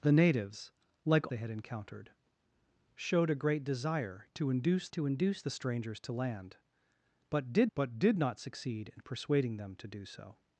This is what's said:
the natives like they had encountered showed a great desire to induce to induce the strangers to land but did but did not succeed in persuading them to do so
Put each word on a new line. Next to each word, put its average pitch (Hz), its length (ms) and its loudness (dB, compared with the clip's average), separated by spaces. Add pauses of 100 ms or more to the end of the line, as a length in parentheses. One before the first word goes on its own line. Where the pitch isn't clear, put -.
the 147 100 6
natives 139 600 4 (340)
like 156 260 4
they 123 80 -4
had 110 120 -6
encountered 107 640 -10 (840)
showed 170 340 0
a 147 60 2
great 147 280 0
desire 127 720 -4
to 143 160 0
induce 156 420 2
to 151 140 -2
induce 180 380 0
the 139 80 -4
strangers 117 500 -4
to - 140 -8
land 113 420 -4 (760)
but 135 220 -2
did 226 220 6
but 123 240 -2
did 202 200 4
not 135 220 0
succeed 110 560 -8
in - 80 -18
persuading 127 540 -2
them 101 180 -8
to - 140 -14
do 101 180 -12
so 101 300 -18 (240)